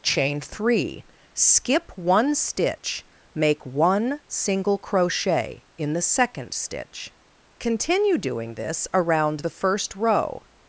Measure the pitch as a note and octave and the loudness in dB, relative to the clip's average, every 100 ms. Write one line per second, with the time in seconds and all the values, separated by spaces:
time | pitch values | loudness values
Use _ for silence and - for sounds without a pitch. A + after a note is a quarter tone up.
0 | - - C#3 C#3+ - - A3 A3+ A2 - | 0 0 0 -4 -8 -2 0 2 0 -6
1 | - _ _ - - - - D4 - - | -18 _ _ 0 2 2 2 0 0 -4
2 | F3 F#3+ C4+ D4 - - D3+ - - - | 2 4 4 0 -2 0 -2 -2 -8 -8
3 | - _ _ D#3 D3+ D3 C3 C3+ E3+ G3 | -12 _ _ 0 2 2 -2 2 2 2
4 | A#3+ D4 _ - - F#3+ F#3+ G3+ - G3 | 0 -4 _ -6 -2 0 0 -2 0 2
5 | F3 - G3 D3+ G#2+ - _ - D3 D#3+ | 2 0 0 0 -2 -10 _ -6 -2 0
6 | F3 - A#3+ - A#2+ - - C2+ - - | 0 2 0 -2 -8 -8 -6 -8 -10 -14
7 | - _ _ _ _ _ A#3 A3+ - F#4 | -16 _ _ _ _ _ -2 -2 2 2
8 | G#4 D#4 C#3+ A#2 A2+ A2+ A2 E3 - F#3+ | 4 2 0 -4 -6 -6 -6 -6 0 0
9 | E3+ D#3+ D3+ D3+ D#3+ - F#3+ G3 - F#3+ | 4 4 2 0 -4 0 0 0 -4 -2
10 | A3+ F#3 G1+ - - _ | 2 2 0 -6 -14 _